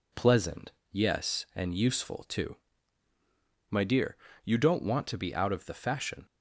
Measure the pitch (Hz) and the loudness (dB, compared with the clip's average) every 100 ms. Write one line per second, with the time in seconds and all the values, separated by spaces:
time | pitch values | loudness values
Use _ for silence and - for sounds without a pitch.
0 | _ - 120 120 87 - - _ _ 95 | _ 2 6 6 4 -8 -14 _ _ 0
1 | 104 80 - - - - 90 87 120 - | 2 2 -2 -6 -8 -6 -4 2 0 0
2 | - - - - - - _ _ _ _ | -6 -10 -6 -6 -6 -8 _ _ _ _
3 | _ _ _ _ _ _ _ 101 98 131 | _ _ _ _ _ _ _ -2 2 2
4 | 87 - - - - 113 147 180 85 131 | 0 -6 -20 -14 -2 4 4 2 0 -2
5 | - 95 90 76 98 95 - - 120 135 | -2 -4 -4 0 0 -2 -6 -6 -4 -4
6 | - - - _ | -6 -10 -16 _